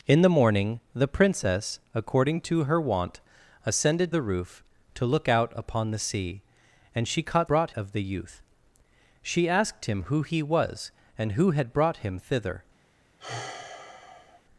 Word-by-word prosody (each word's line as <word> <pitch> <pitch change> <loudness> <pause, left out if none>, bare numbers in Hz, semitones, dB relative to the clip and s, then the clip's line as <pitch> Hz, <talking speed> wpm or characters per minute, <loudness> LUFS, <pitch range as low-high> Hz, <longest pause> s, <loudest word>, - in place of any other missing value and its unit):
In 145 +6 +8
the 185 - +9
morning, 115 - +4
the 140 +3 +3
princess, 115 - +1
according 130 +8 +1
to 165 -1 0
her 165 +4 +2
wont, 90 - -2 0.4
ascended 165 +3 +2
the 165 -3 +1
roof 90 -4 -5 0.3
to - - -2
look 150 +2 +1
out 115 0 +4
upon 115 -1 -4
the 110 - -4
sea, 100 -3 -4 0.5
and 115 0 -1
she 165 - 0
caught 170 0 +1
brought 155 +2 +2
of 100 -2 -7
the 105 - -2
youth. 95 -3 -9 0.8
She 175 0 +1
asked 205 +4 +1
him 100 -5 -3
who 150 +3 0
he 160 +2 -2
was, 150 -7 -1 0.3
and 110 -2 -3
who 185 - +4
had 145 -6 -1
brought 160 +2 +2
him 95 -3 -6
thither? - - -4
130 Hz, 150 wpm, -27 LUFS, 105-165 Hz, 0.8 s, the